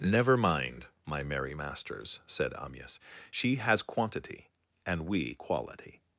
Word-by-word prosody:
"Never 120 +6 +7
mind, 75 - +1 0.2
my 75 -1 -3
merry 70 -1 -3
masters," 75 -2 -5
said - - +2
Amyas, 65 -3 -5 0.3
"she 125 +2 +3
has 110 -4 +5
quantity 110 -1 -4 0.3
and 85 -3 -2
we 95 +2 -1
quality." - - -5
80 Hz, 125 wpm, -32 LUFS, 70-110 Hz, 0.3 s, Never